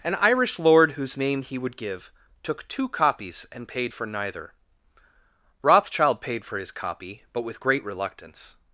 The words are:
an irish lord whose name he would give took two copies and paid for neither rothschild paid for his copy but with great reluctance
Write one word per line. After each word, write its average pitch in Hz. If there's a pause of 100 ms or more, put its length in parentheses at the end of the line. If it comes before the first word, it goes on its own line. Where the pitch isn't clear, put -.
an 175
irish 247
lord 160
whose 135
name 135
he 131
would 123
give 98 (320)
took -
two 262
copies 123
and 123
paid 123
for -
neither 101 (1080)
rothschild 151
paid 117
for 104
his 95
copy 92 (100)
but 120
with 117
great 135
reluctance 95 (180)